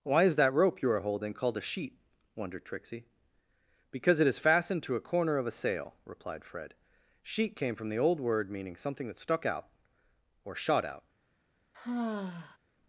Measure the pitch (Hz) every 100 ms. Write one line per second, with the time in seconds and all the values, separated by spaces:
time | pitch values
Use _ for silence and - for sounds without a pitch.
0 | 143 147 185 147 135 135 185 - 127 107
1 | 98 101 107 104 127 110 - 202 156 _
2 | _ _ _ - 95 90 - 95 - 117
3 | 117 _ _ _ _ _ _ _ _ 131
4 | 175 156 143 - 156 170 170 180 143 120
5 | - 175 165 147 120 - 120 90 71 _
6 | - 98 95 80 - 85 78 - _ _
7 | _ _ - - 220 - 131 110 110 110
8 | 151 165 123 107 98 101 95 87 143 135
9 | 123 - - 165 120 78 - _ _ _
10 | _ _ _ _ 101 87 - 139 82 69
11 | _ _ _ _ _ _ _ - 240 240
12 | 226 214 190 175 156 - _ _